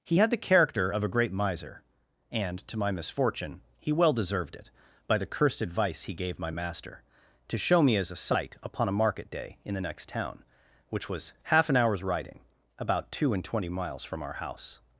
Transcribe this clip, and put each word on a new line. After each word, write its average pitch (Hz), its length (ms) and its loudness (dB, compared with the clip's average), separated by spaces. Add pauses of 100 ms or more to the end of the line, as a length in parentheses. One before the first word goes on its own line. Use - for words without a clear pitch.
He 170 140 2
had 214 140 6
the 233 80 2
character 139 540 4
of 101 140 0
a 101 60 0
great 113 240 0
miser; 95 480 -2 (480)
and, 92 380 -4
to 110 100 -6
my 101 140 0
misfortune, 90 720 -2 (180)
he 151 120 -4
well 156 220 4
deserved 92 420 -2
it, - 140 -18 (380)
by 107 100 4
the 95 80 -2
cursed - 340 0
advice 92 440 -2
he 98 100 -6
gave 90 240 -4
my 82 140 -4
master, 85 520 -8 (460)
to 113 100 -2
show 175 240 4
me 127 140 6
as 95 160 0
a 87 40 -8
sight - 460 0
upon 107 260 -2
a 101 100 2
market 110 320 0
day 67 340 -8
in 101 100 -4
the 95 80 -2
next - 280 -6
town, - 340 -6 (460)
which - 180 -4
was 90 260 -4 (100)
half 156 260 4
an 139 60 4
hour's 110 280 2
riding, 85 360 -4 (380)
about 98 320 -2
two 139 220 0
and 92 120 0
twenty 95 260 -4
miles 87 340 -4
from 82 180 -6
our 73 120 -6
house. - 460 -10 (200)